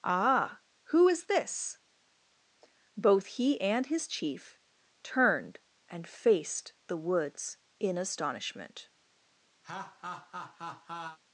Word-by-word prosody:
Ah, 195 +9 +3 0.2
who 340 +3 +7
is 345 -1 +1
this?" 405 - -1 1.2
Both 200 0 +4
he 265 +2 +2
and 215 +7 +1
his 320 +3 -2
chief - - -6 0.4
turned 255 -1 +2 0.3
and 170 -1 -11
faced 455 -3 +1
the 175 - -4
woods 165 -2 -2 0.2
in 195 -4 -1
astonishment. 185 +1 -5
210 Hz, 85 wpm, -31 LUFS, 180-290 Hz, 1.2 s, who